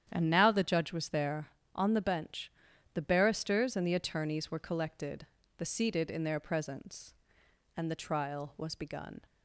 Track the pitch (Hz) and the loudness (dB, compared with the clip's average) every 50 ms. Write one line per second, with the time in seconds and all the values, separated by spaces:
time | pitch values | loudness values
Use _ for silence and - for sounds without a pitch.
0 | _ - - 175 170 160 165 180 202 226 208 202 180 - 185 170 160 - - 165 | _ -6 -2 0 2 4 6 8 8 8 6 4 2 4 2 0 0 0 -4 -6
1 | 156 - - 151 147 143 147 151 151 - _ _ _ _ _ - 190 208 220 214 | -6 -2 0 0 0 0 -2 -4 -8 -10 _ _ _ _ _ 0 2 4 2 2
2 | 185 202 180 160 - - - - - - _ _ - - - _ _ _ _ 175 | 2 2 0 0 -2 -6 -10 -12 -12 -12 _ _ -20 -20 -20 _ _ _ _ -6
3 | 147 - 180 180 196 226 214 - - - 202 208 247 262 - 196 180 175 175 180 | 2 4 4 6 6 4 4 0 0 0 2 2 2 2 0 0 2 2 2 0
4 | - - - 160 156 151 156 156 151 - 165 160 - - 175 165 160 156 - - | -2 -2 -4 -2 -2 0 -2 -2 -4 -4 -8 -8 -4 -4 -2 -2 -2 -4 -4 -8
5 | 151 143 139 139 - _ _ _ _ _ _ - 165 - - - 226 226 - 165 | -6 -6 -6 -10 -14 _ _ _ _ _ _ -8 -8 -6 -2 0 0 0 2 0
6 | 160 - - 165 160 156 156 147 - - 170 156 151 - 139 - - - - - | -2 0 -2 -2 -2 -2 -2 -2 -2 -2 -2 -2 -2 -4 -8 -10 -12 -14 -16 -16
7 | - - - _ _ _ _ _ _ _ _ _ _ _ _ - 165 160 160 - | -18 -20 -20 _ _ _ _ _ _ _ _ _ _ _ _ -4 -2 -2 -4 -6
8 | - - 165 151 143 139 143 143 143 147 - - 160 160 - _ - 147 - 147 | -4 -2 -2 -2 -2 -2 -4 -6 -8 -8 -8 -8 -8 -8 -6 _ -8 -8 -8 -8
9 | - - - - - _ _ _ | -8 -10 -12 -14 -16 _ _ _